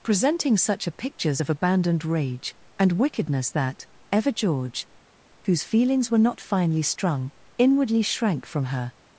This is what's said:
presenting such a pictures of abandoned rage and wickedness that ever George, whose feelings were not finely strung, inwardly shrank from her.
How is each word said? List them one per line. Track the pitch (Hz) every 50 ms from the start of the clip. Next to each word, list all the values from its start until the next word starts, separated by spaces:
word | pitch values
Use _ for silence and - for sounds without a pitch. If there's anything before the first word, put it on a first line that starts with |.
| _
presenting | - 208 185 233 285 330 330 - 285 226
such | 190 - - 196 - -
a | 170
pictures | - - - 277 - - - 156 139 135
of | 151 -
abandoned | 156 - - 180 185 190 170 175 170 156 156
rage | 156 165 160 143 131 123 123 - - - - - - _ -
and | 196 185 175
wickedness | 180 254 302 - - 165 143 143 131 127 -
that | - 156 135 127 - - - - - - - -
ever | - 214 214 277
George, | 233 - 226 185 151 131 127 127 - - - _ - - _ _ _ _ _ _ - _ -
whose | - 180 156 -
feelings | - - 226 247 254 269 262 240 -
were | 233 220
not | 220 240 - -
finely | - - 202 185 180 165 160 160
strung, | 156 - - - - 175 147 135 131 135 - - - - - -
inwardly | 247 262 277 277 277 214 226 226
shrank | 214 - - - 233 208 185 180 -
from | - - 151 131
her. | 127 135 127 123 123 - _ _ _ _